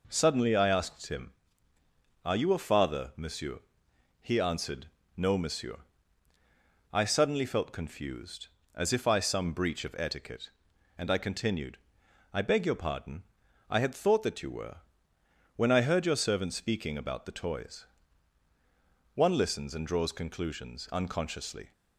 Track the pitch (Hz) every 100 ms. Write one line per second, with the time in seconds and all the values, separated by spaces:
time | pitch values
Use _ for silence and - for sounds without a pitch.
0 | - - 156 135 117 107 98 95 90 -
1 | - 69 62 _ _ _ _ _ _ _
2 | _ _ 87 101 165 185 - 104 90 73
3 | 64 - 80 - 73 62 _ _ _ _
4 | _ _ - 117 90 85 - 67 - _
5 | _ - 92 98 80 - 62 - - _
6 | _ _ _ _ _ _ _ _ _ 104
7 | 104 - 147 143 127 113 - - 78 -
8 | 71 62 57 - - _ _ - 87 127
9 | 120 104 - 98 90 80 90 76 76 -
10 | 80 71 - - - _ _ _ _ -
11 | 90 95 104 98 113 87 65 - _ _
12 | _ _ _ 95 101 220 175 113 85 67
13 | - 78 - _ _ _ _ 107 131 -
14 | 196 214 123 - 69 58 57 - _ _
15 | _ _ _ _ _ - 117 127 127 180
16 | 170 143 - 101 92 - - 110 - 73
17 | 69 62 - - 87 69 - - - _
18 | _ _ _ _ _ _ _ _ _ _
19 | _ - 170 170 87 - 71 80 78 87
20 | 82 - 82 - 85 76 62 60 - 92
21 | 90 - 78 - - - - _ _